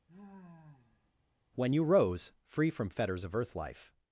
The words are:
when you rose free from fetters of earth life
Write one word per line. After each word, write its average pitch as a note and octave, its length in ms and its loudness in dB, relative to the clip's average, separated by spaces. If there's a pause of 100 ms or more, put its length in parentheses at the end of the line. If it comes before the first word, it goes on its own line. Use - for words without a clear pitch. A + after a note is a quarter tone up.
(1600)
when B2+ 160 2
you D#3 120 4
rose C#3+ 500 4 (120)
free D#3 260 0
from G#2+ 180 -4
fetters F#2+ 360 -2
of F2+ 100 -8
earth A#2 200 -4
life - 380 -10 (200)